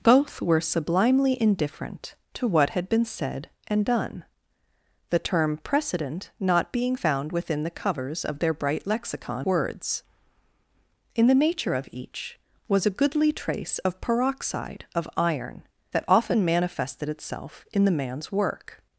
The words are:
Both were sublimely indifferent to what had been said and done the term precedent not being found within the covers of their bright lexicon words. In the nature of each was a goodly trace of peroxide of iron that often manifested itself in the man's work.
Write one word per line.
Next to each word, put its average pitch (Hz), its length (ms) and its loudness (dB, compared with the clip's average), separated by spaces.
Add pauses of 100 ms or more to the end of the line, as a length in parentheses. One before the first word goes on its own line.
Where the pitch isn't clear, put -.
Both 269 380 6
were 165 200 4
sublimely 247 760 2
indifferent - 760 -2 (180)
to - 140 -4
what 156 240 4
had 180 180 -4
been 226 160 2
said 135 440 -8 (180)
and 208 180 0
done 190 400 -2 (880)
the 170 80 2
term 156 420 0
precedent 170 760 -4
not 180 320 0
being 247 240 -2
found 151 400 -2
within 160 300 -2
the 165 80 -2
covers 151 560 -6
of 147 140 -6
their 165 120 0
bright 147 340 -4
lexicon 143 600 -4
words. - 560 -2 (1120)
In 226 140 4
the 262 60 6
nature 269 420 2
of 131 160 -6
each - 480 -12 (280)
was 196 200 2
a 190 80 0
goodly 302 360 2
trace - 460 -6
of - 220 0
peroxide 240 840 -2 (100)
of 165 200 -2
iron 165 460 0 (300)
that - 160 0
often 214 360 4
manifested 170 640 0
itself - 640 -10
in 202 120 4
the 196 80 6
man's 131 400 -4
work. - 500 -4 (160)